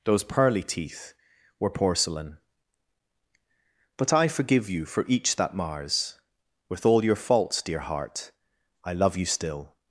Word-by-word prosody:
Those 105 -2 +2
pearly 115 -2 +2
teeth 80 -4 -8 0.5
were - - 0
porcelain. 80 -5 0 1.6
But 130 +2 +1
I 160 +1 +6
forgive 135 -7 +1
you 85 -4 -4
for - - -3
each 125 -1 +2
that - - -1
mars. 75 -6 -3 0.5
With 90 +3 -1
all 115 0 +6
your 110 -2 +3
faults, 110 - +2
dear - - -5
heart, - - -7 0.5
I 90 - -6
love 95 +1 +2
you 90 0 -3
still. 75 -4 -3
95 Hz, 140 wpm, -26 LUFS, 80-115 Hz, 1.6 s, I